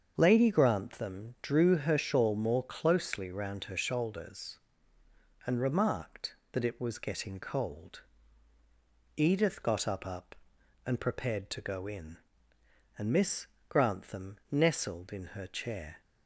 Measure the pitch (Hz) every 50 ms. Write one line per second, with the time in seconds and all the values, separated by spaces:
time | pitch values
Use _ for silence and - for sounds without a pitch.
0 | _ _ _ - 156 180 220 220 240 226 190 165 139 123 110 98 101 - - -
1 | 113 98 95 95 107 117 - _ - - 135 156 170 180 185 156 139 160 156 143
2 | - - - 131 117 110 104 104 110 113 120 127 123 - - - - 160 175 180
3 | - - - - 95 92 90 98 101 98 101 98 - - 95 85 - - 127 123
4 | 120 110 104 85 82 87 - - - - - _ _ _ _ _ _ _ _ _
5 | _ _ _ _ _ _ _ _ - - 127 120 127 135 143 180 214 208 123 85
6 | 78 - _ - - - - _ _ _ - 127 117 120 - _ 127 120 110 -
7 | - - 95 - - 98 98 95 - - - 139 120 87 73 78 85 95 - -
8 | - _ _ _ _ _ _ _ _ _ _ _ _ _ _ _ _ _ _ _
9 | _ _ _ - 151 165 190 185 214 185 - - - 120 110 98 - 117 98 -
10 | - 95 92 90 _ _ - - - _ _ _ _ _ _ _ _ 131 123 -
11 | - 123 - - - 127 110 101 95 - - - 104 104 95 92 92 101 104 95
12 | 80 78 82 - _ _ _ _ _ _ _ _ _ _ _ _ _ _ _ -
13 | 104 107 127 180 202 - - - - _ _ _ _ _ - 151 131 110 95 92
14 | 87 - - 98 92 95 98 - _ _ 143 143 156 165 151 - - 110 87 87
15 | 92 95 104 98 90 87 - 101 92 92 - - - 117 110 95 78 76 - -
16 | _ _ _ _ _